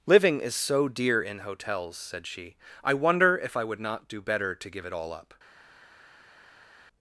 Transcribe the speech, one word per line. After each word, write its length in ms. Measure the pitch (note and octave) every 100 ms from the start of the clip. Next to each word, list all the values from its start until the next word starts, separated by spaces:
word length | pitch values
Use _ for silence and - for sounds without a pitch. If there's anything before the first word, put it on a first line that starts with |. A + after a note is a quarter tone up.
| -
Living 320 | G3 F#3 D3
is 160 | A#2+
so 320 | - - C#3+ C#3+
dear 340 | A#2+ B2 A#2
in 180 | G2+ G2+
hotels,' 560 | G2+ F#2+ - G2 F2
said 300 | E2+ - F2
she. 300 | E2+ - F2 _ - -
I 120 | -
wonder 420 | C#3 D#3+ F3 F3+ F3+
if 180 | B2+
I 80 | B2
would 160 | A2 G#2+
not 300 | A2 A2+ -
do 140 | G#2+
better 340 | G2 G#2+ G2 F2+
to 140 | G2+
give 160 | F#2 F2+
it 80 |
all 180 | F2+ E2
up 220 | E2 - - - - - - - - - - - - - - - - - _